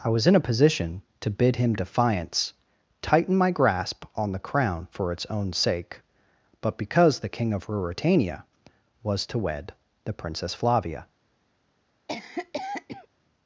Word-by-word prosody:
I 115 Hz, -, 0 dB
was 115 Hz, 0 st, +2 dB
in 185 Hz, -, +8 dB
a -, -, +9 dB
position 120 Hz, -, +3 dB, 0.2 s
to -, -, -3 dB
bid 125 Hz, +4 st, +3 dB
him 120 Hz, -3 st, +2 dB
defiance 100 Hz, -2 st, 0 dB, 0.5 s
tighten 170 Hz, +5 st, +3 dB
my 185 Hz, -1 st, +4 dB
grasp 105 Hz, -, +1 dB
on 105 Hz, -2 st, -2 dB
the 95 Hz, -, -5 dB
crown 95 Hz, -10 st, -1 dB
for 90 Hz, -3 st, -4 dB
its 90 Hz, -, -5 dB
own 100 Hz, -4 st, -4 dB
sake, 85 Hz, +1 st, -1 dB, 0.6 s
but -, -, -2 dB
because 155 Hz, +6 st, +4 dB
the 110 Hz, -, -6 dB
King 115 Hz, -1 st, -2 dB
of 95 Hz, -4 st, -5 dB
Ruritania 105 Hz, -, 0 dB, 0.6 s
was 100 Hz, -1 st, -1 dB
to 120 Hz, -, -4 dB
wed 75 Hz, -9 st, -5 dB, 0.3 s
the -, -, -5 dB
Princess 85 Hz, +1 st, -6 dB
Flavia. 120 Hz, 0 st, 0 dB
110 Hz, 140 wpm, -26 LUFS, 95-125 Hz, 0.6 s, a